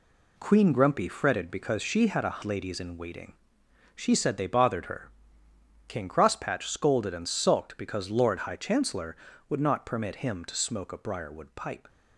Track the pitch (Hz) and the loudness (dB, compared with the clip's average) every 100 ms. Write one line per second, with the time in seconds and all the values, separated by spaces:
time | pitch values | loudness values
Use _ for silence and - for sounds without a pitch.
0 | _ _ _ _ - 208 196 123 135 - | _ _ _ _ 4 8 8 6 4 4
1 | 90 - 143 117 85 98 - 107 - 214 | -6 0 2 2 -2 -8 -4 -4 0 2
2 | 226 151 104 - 104 101 92 87 90 85 | 2 2 -2 -4 -4 -4 -4 -8 -10 -10
3 | 85 87 87 _ _ _ _ _ _ - | -10 -10 -14 _ _ _ _ _ _ -6
4 | - 233 139 101 92 120 127 90 - - | 2 2 2 -2 0 4 4 2 -6 -12
5 | - _ _ _ _ _ _ _ - 120 | -12 _ _ _ _ _ _ _ -10 -8
6 | 92 - 220 - - 92 - - 151 131 | -2 4 4 2 -6 -6 -6 0 2 2
7 | 104 85 85 - - 123 - - 131 107 | 0 -6 -6 0 2 2 0 -14 -8 -6
8 | 95 110 120 92 - 90 - 247 277 95 | -2 2 2 2 -4 -8 -2 0 0 -4
9 | 82 - - - _ 143 147 123 - 117 | -8 -12 -20 -20 _ -2 0 0 -2 -6
10 | 104 - 131 92 82 - - 110 90 85 | -6 -4 -4 -4 -6 -6 -4 -4 -8 -10
11 | - 92 76 78 71 - - - - _ | -6 -6 -8 -12 -16 -10 -10 -10 -14 _
12 | _ | _